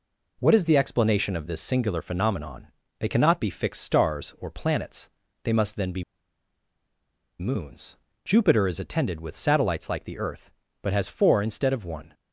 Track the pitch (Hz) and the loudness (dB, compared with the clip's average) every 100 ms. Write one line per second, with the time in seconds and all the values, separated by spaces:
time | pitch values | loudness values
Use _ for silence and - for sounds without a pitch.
0 | _ _ _ _ 127 214 165 143 135 - | _ _ _ _ 4 4 4 2 2 2
1 | 110 104 - 87 78 82 - 127 110 87 | 2 2 0 -4 -4 -2 0 0 0 -2
2 | - 90 110 90 73 62 52 _ _ _ | -4 -2 0 -2 -8 -12 -18 _ _ _
3 | 110 120 151 170 104 - 104 - - 143 | -2 2 2 2 -2 -2 -4 -4 0 2
4 | 90 73 - - 85 - 160 143 90 - | 2 -2 -8 -10 -12 -6 -2 -2 -4 -8
5 | - _ _ _ - 113 104 - 92 90 | -10 _ _ _ -2 0 0 -2 -4 -4
6 | 87 _ _ _ _ _ _ _ _ _ | -8 _ _ _ _ _ _ _ _ _
7 | _ _ _ - 98 127 73 62 - - | _ _ _ -8 -4 -4 -6 -10 -10 -10
8 | _ _ - 226 220 117 98 87 92 - | _ _ 2 4 6 4 2 -2 -4 -2
9 | 120 80 80 - - 151 104 82 - 87 | -2 -4 -6 -2 0 2 0 -2 -4 -6
10 | - 117 98 76 - _ _ _ 101 101 | -6 -6 -6 -8 -20 _ _ _ -2 0
11 | 98 - 196 110 107 - 135 131 95 78 | -2 2 4 4 2 0 0 -2 -6 -10
12 | - _ _ | -12 _ _